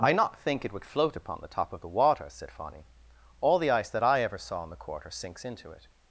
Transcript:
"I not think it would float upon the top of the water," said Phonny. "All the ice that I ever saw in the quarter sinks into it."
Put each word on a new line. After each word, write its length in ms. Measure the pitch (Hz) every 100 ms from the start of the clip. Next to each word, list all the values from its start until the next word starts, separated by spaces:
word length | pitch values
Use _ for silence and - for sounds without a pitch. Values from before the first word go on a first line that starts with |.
"I 100 | 123
not 260 | 180 220 -
think 260 | - 139
it 80 | 127
would 100 | 98
float 320 | - 139 156
upon 260 | 92 - 80
the 60 | 78
top 260 | - 87
of 80 | 87
the 60 | 85
water," 400 | 92 143 143 73
said 220 | - 76
Phonny. 360 | - 78 76 - - - - - -
"All 200 | 139 175
the 100 | 156
ice 200 | 117 101
that 120 | 113
I 200 | 120 135
ever 160 | 110 98
saw 240 | - 90
in 80 | 82
the 40 |
quarter 360 | 85 - 76 85
sinks 340 | - 92 87
into 240 | 127 117 82
it." 180 | 80 - _ _